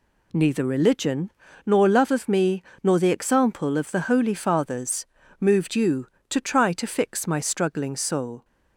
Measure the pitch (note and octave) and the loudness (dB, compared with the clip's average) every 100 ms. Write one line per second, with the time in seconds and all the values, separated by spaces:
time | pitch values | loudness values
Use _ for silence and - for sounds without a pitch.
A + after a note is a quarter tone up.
0 | _ _ _ D#3+ D#3 C#3 C3 C3 F#3 C4+ | _ _ _ 0 0 0 -2 2 2 2
1 | D3+ C3 F#3 _ - - - G3+ G3 G#3+ | -2 -2 -6 _ -20 -12 0 4 6 4
2 | C4+ C4 - G3 F#3 F#3+ - - F#3+ F3+ | 2 -2 0 0 2 -2 -8 -4 0 2
3 | F3+ - - C4 B3 - D3 C#3+ D3+ F#3+ | 2 0 0 2 2 0 -2 -2 -2 -4
4 | E3 B3 A3+ G3 G#3+ E3+ - B2 B2+ - | 0 0 0 -2 0 0 0 -6 -6 -8
5 | - _ _ _ G3 G3+ E3+ A3+ G#3+ C3 | -10 _ _ _ 2 2 2 0 0 0
6 | B2+ _ _ C#4 - C#4 A3+ F#3 A3+ - | -4 _ _ -6 0 2 2 0 -6 -4
7 | - - - D3+ - - E3 D3+ C#3 C3+ | -4 -4 -4 -4 -4 -2 -2 -2 -6 -6
8 | - D3+ B2 A#2+ _ _ _ | -4 -4 -6 -12 _ _ _